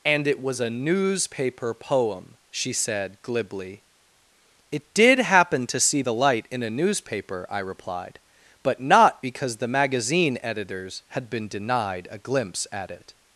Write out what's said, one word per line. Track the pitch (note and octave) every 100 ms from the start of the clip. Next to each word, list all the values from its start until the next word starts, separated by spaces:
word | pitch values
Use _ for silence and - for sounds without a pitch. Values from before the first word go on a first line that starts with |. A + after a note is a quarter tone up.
"And | D3+ D3 D3
it | C3
was | C3 B2
a | A#2
newspaper | A#2 D3 F#3+ F#3+ G3 - - C3 - A#2+
poem," | A2+ - C3+ A2+ F#2 - - _
she | - C3
said | A#2+ - G#2 F#2+ G2
glibly. | - A#2 G2 G2 F#2 G2+ _ _ _ _ _ _ _ _ _
"It | D3+ _
did | G3 A#3 B3+
happen | F3+ F#3 E3+ C#3+ B2
to | C3
see | - C#3+
the | B2+
light | A2+ C#3 A#2 -
in | B2+
a | A2+
newspaper," | A#2 F#3 G3+ - G#2+ - F#2 F#2
I | G2+
replied, | F#2+ F#2 - F2+ G2 - _ _ _ _
"but | C3+ A#2+
not | C3 G3+ G3+ -
because | C3 - C3 A2
the | A#2+
magazine | C3+ C#3+ B2+ A2+ E3+ E3 A#2+
editors | A#2 G#2+ F#2+ F#2+ F#2+ - _
had | C#3 A#2+
been | A#2 G#2+
denied | G#2+ G#2+ B2 G2+ F#2 F2+
a | G#2+
glimpse | - C3+ G2+ - -
at | G#2 F#2
it." | F2 - _ _